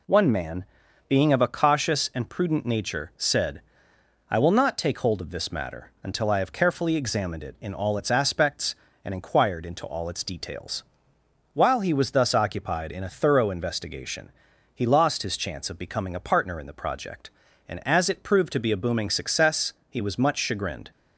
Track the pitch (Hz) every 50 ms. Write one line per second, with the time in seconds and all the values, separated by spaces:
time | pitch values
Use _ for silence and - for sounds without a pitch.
0 | _ - 180 208 202 143 110 95 85 80 82 92 95 _ _ _ _ _ _ _
1 | _ _ 135 135 147 156 139 123 123 - - - - 147 147 143 - - 156 135
2 | - - _ 127 117 - - - 180 170 156 147 - 117 117 110 98 - - 78
3 | 76 - _ _ - - - 117 90 76 71 76 _ _ _ _ _ _ _ _
4 | _ _ _ _ _ _ 104 110 127 165 196 240 269 269 - - - 151 - -
5 | - 120 110 92 82 73 - 82 - - 82 78 69 62 - 62 - - _ _
6 | - - - - 113 107 104 98 95 - - - 175 180 - - 170 165 160 160
7 | 135 110 - 107 95 87 82 78 76 69 67 _ - 104 92 69 101 107 104 101
8 | 98 - 120 127 143 - - - 151 143 - - - - - _ _ _ _ _
9 | _ - 95 92 - - - 151 123 104 90 82 80 87 85 - - - 69 82
10 | 85 85 87 - - - 90 85 - - 73 - - - - - - _ _ _
11 | _ _ _ _ _ _ _ _ _ _ _ 143 175 240 262 240 190 185 156 135
12 | 135 - - 135 123 - - 113 107 101 - 104 - - 87 80 80 78 - 92
13 | 95 92 - - - 147 143 131 113 101 92 85 82 87 - - - 80 76 69
14 | 64 - - - 50 50 _ _ _ _ _ _ _ _ _ - 123 117 135 151
15 | 165 151 - - - 95 - - - 95 78 69 - - 90 - 90 - - 110
16 | 98 92 85 90 - - 185 175 - 92 87 78 71 71 73 - - 78 67 71
17 | - - - - - - _ _ _ _ _ _ _ - 87 98 - 127 147 175
18 | 180 190 180 - _ - 202 196 175 - - 127 110 113 107 92 104 120 120 113
19 | 107 98 - - - - - - 160 156 156 - - - - _ _ _ - 117
20 | 101 101 95 - 127 147 143 - - - 120 101 101 87 69 57 52 - _ _
21 | _ _ _